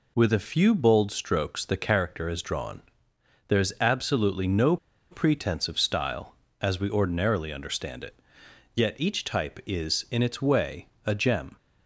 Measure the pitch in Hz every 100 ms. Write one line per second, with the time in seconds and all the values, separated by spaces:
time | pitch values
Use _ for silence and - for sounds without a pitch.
0 | _ - 113 107 - 160 208 208 117 110
1 | 101 - - 82 73 - - 95 - 104
2 | 87 - 82 85 - 76 55 - _ _
3 | _ _ _ _ _ 101 95 - 117 127
4 | - 135 101 92 92 98 131 180 _ _
5 | _ - 156 151 104 80 - 80 - 87
6 | 69 64 - _ _ _ 101 90 98 104
7 | 95 85 104 101 78 71 71 - 71 62
8 | 65 _ _ - - - _ - 107 -
9 | 175 - - 98 78 - - 90 80 -
10 | - 117 120 - 139 127 73 71 - _
11 | - 107 127 104 67 - _ _